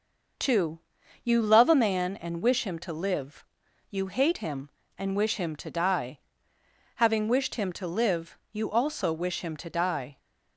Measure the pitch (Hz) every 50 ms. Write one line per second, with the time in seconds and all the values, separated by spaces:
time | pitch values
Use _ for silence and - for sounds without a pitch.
0 | _ _ _ _ _ _ _ _ - - 247 208 175 156 160 160 _ _ _ _
1 | _ _ - _ _ 233 233 233 220 208 214 220 247 285 320 277 240 202 190 185
2 | 180 180 196 - - 170 170 170 180 240 254 - - 202 170 160 - - 156 156
3 | 180 202 185 151 131 143 - - _ _ _ _ _ _ _ _ _ _ - 190
4 | 190 190 180 240 277 320 349 - 220 165 139 135 139 - _ _ _ _ _ -
5 | 196 196 190 202 208 220 - - 180 160 156 - - 165 127 165 170 190 190 156
6 | 127 127 143 _ _ _ _ _ _ _ _ _ _ _ _ _ _ _ _ -
7 | 233 220 220 214 214 214 240 269 262 - - - 202 185 175 - 196 170 170 214
8 | 240 214 175 165 165 - - _ _ _ _ 202 220 - - 233 269 302 - -
9 | - 170 160 156 175 180 - - - 165 156 - - 170 - 170 175 185 170 143
10 | 127 143 143 _ _ _ _ _ _ _ _